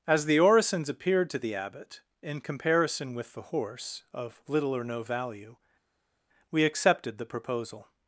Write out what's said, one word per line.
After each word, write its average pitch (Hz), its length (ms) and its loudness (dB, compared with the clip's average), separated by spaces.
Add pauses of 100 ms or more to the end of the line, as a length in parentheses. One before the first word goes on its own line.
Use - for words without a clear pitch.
As 156 180 2
the 151 120 4
orisons 185 520 6
appeared 180 400 0
to 135 100 -4
the 113 140 -4
abbot, 98 480 -10 (220)
in 147 180 -8
comparison 151 720 0
with 120 200 -8
the 104 100 -12
horse, 120 600 -6 (100)
of 117 340 -10
little 139 280 0
or 123 80 -2
no 117 200 -6
value, 117 540 -6 (960)
we 156 140 4
accepted 151 520 2
the 117 80 -10
proposal. 117 640 -8 (200)